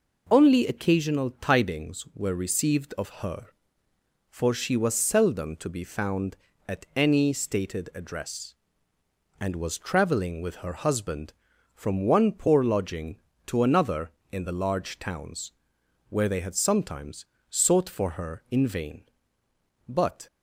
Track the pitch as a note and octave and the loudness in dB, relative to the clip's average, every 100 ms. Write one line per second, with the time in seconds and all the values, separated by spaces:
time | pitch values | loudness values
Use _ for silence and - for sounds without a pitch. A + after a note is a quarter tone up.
0 | _ _ - B3 D4 C4 A#3+ - - E3+ | _ _ 4 8 8 8 2 -2 2 2
1 | D3+ D3 C3 - - C3 F#2+ D#2 D#2+ F#2 | 2 -2 -2 -4 2 4 4 -4 -8 -12
2 | - - G2 F2+ F#2 - D#3 D3 C#3+ - | -16 -6 -4 -2 -2 0 2 0 -2 -8
3 | G2+ - F#2+ E2 - _ _ _ _ _ | -8 -6 -8 -8 -12 _ _ _ _ _
4 | _ _ _ - B2 A#2+ - A#2+ A2+ - | _ _ _ -2 0 0 -2 0 0 0
5 | - A3 G#3+ F#2 D#2 D#2+ F2+ F2 F2+ - | 2 2 2 0 -6 -8 -8 -8 -8 -4
6 | G2+ F#2+ F#2+ - _ _ - F#2+ - C3 | -2 0 -2 -6 _ _ -10 -10 -6 0
7 | D3 C#3+ C#3+ C3+ - G#2 G2 G2 F2 - | 2 4 2 -2 -4 -4 -2 -6 -8 -12
8 | E2 E2 C#2+ - - _ _ _ _ _ | -10 -10 -10 -12 -14 _ _ _ _ _
9 | _ _ _ _ G2 F2 E2 - - F3+ | _ _ _ _ -6 -4 -6 -8 -2 0
10 | G3 B2+ F2+ E2 F2 - F#2 F2 D3+ B2+ | 2 0 -2 -6 -8 -8 -10 -4 -2 -2
11 | F#2+ D2+ D#2 _ _ _ _ _ A2 F#2+ | -4 -8 -10 _ _ _ _ _ -4 0
12 | G2 F3+ A3 - E3+ D3 B2 G#2 F#2 E2+ | 4 4 4 2 2 4 4 0 -2 -8
13 | D#2+ G2+ _ _ - A#2+ A#2+ E3+ C#3 D#2 | -10 -12 _ _ -4 2 4 4 2 -4
14 | D#2+ _ _ G2 F2+ F2+ F#2+ F#2+ - - | -6 _ _ -8 -6 -4 -2 -2 -6 -10
15 | - E2+ D#2+ D#2 - _ _ _ _ _ | -8 -8 -10 -14 -14 _ _ _ _ _
16 | _ G2+ G#2 F#2+ F#2 - - G#3+ - D2 | _ -2 0 0 -4 -2 2 2 0 -10
17 | D2 - - _ _ - - F3+ F3+ - | -12 -14 -20 _ _ 0 4 4 2 -4
18 | F#2+ E2 E2 E2 _ B2+ C3 F#2 D2+ E2 | -4 -4 -8 -10 _ 0 2 0 -6 -12
19 | _ _ _ _ _ _ _ _ - C3 | _ _ _ _ _ _ _ _ -6 -2
20 | D3 - - _ | -2 -4 -20 _